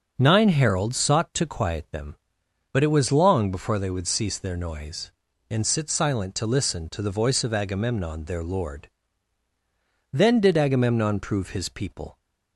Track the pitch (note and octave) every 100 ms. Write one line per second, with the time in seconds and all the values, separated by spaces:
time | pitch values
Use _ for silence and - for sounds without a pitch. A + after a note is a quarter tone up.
0 | _ - C3 G3 A3 D3+ A#2+ F#2 G#2+ B2+
1 | - D3 D#3+ - D#3+ - F#2 D#2+ - D#2
2 | D2 - _ _ _ _ _ C3+ D3+ D3+
3 | B2+ C#3+ F#3 D#3 G2+ F#2 - G#2 F#2+ F#2
4 | F2 - G#2 - F#2+ F2 E2+ D2+ D2+ D#2+
5 | - _ _ _ _ A2 G#2 - D#3 -
6 | D3+ B2 F#2+ - A2 C3+ - F2 E2 -
7 | G2+ F#2+ A#2 C3+ A#2+ G#2+ G2+ G2 A#2 A#2
8 | E2+ D#2+ D2+ F2 E2 F#2+ D#2 D2 - _
9 | _ _ _ _ _ _ _ _ _ _
10 | _ C3+ G#3+ A#3+ G3 D#3+ C#3+ C3 A#2+ A#2+
11 | G#2+ G2+ - G2+ F#2 G2 - - F#2 -
12 | D#2 _ _ _ _